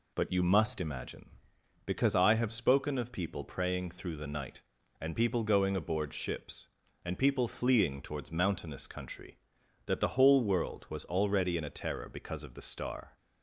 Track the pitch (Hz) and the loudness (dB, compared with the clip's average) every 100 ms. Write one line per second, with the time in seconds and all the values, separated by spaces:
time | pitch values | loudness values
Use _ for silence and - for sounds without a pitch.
0 | _ - 85 90 90 101 110 - 80 65 | _ -4 0 2 6 6 4 -2 -4 -4
1 | 62 - - - _ _ _ _ - 95 | -8 -14 -18 -20 _ _ _ _ -6 0
2 | 113 95 95 110 113 - - 139 143 135 | 2 6 4 4 0 0 4 4 2 -4
3 | 113 - 82 71 71 - 90 92 90 - | -4 -4 -4 -4 -6 -2 -2 0 -4 -6
4 | 90 76 73 73 65 - _ _ _ _ | -6 -4 -4 -4 -6 -12 _ _ _ _
5 | 82 82 117 117 110 101 98 98 80 78 | -6 0 0 2 2 4 4 0 0 -2
6 | 76 - - 76 - - - _ _ _ | -2 -4 -4 -6 -6 -12 -12 _ _ _
7 | 85 90 135 135 117 - 123 123 82 69 | -8 0 2 2 -2 0 4 4 4 -2
8 | - 76 71 82 95 95 82 69 - - | -6 -6 -4 0 0 0 -6 -8 -8 -8
9 | 67 - 50 - _ _ _ _ - 95 | -10 -12 -14 -18 _ _ _ _ -4 0
10 | 98 - 135 139 110 92 71 - - 78 | 0 6 6 6 4 2 0 -6 -8 -8
11 | - 90 104 98 90 85 76 - 82 67 | -2 0 2 2 2 0 -2 -6 -4 -4
12 | 60 69 - 80 76 62 - - 69 53 | -6 -10 -8 -8 -8 -8 -8 -4 -6 -6
13 | - _ _ _ | -12 _ _ _